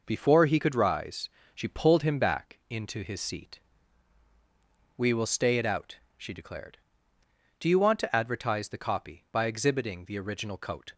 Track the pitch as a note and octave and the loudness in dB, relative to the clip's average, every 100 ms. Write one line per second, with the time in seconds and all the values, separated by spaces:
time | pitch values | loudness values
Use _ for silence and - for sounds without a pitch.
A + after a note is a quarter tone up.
0 | - A2 - D#3 D#3 D3+ D#3 B2 G2 D#2 | -4 0 6 6 6 4 2 2 2 2
1 | D#2 - - _ _ - - - D#3 E3 | -6 -10 -14 _ _ -10 -8 2 4 4
2 | D3+ C#3+ G#2+ D2 - - _ A2+ G#2 A2 | 2 0 0 0 -6 -20 _ -10 -8 -10
3 | G2 G2 - E2 - - _ _ _ _ | -8 -8 -8 -10 -14 -20 _ _ _ _
4 | _ _ _ _ _ _ _ _ _ - | _ _ _ _ _ _ _ _ _ -2
5 | B2 A2+ A2+ - B2 B2 A2+ F#2 - - | 0 2 0 2 2 2 0 -2 -6 -20
6 | _ _ - F#2+ - E2 - - _ _ | _ _ -12 -12 -10 -12 -12 -20 _ _
7 | _ _ _ _ _ _ E3 F#3 G3+ A3 | _ _ _ _ _ _ 2 4 4 2
8 | G#3+ A#2 A#2 A#2+ B2 G#2+ G#2 - - G2 | 0 0 0 -4 -2 -2 -4 -8 -4 -4
9 | - D#2+ _ A2+ A2+ A2+ C#3+ C3 A2 F2+ | -4 -20 _ -2 -2 0 0 0 -4 -10
10 | F2+ G2+ F#2+ G#2 G#2+ G2 - D#2+ - | -8 -8 -6 -6 -8 -8 -8 -10 -10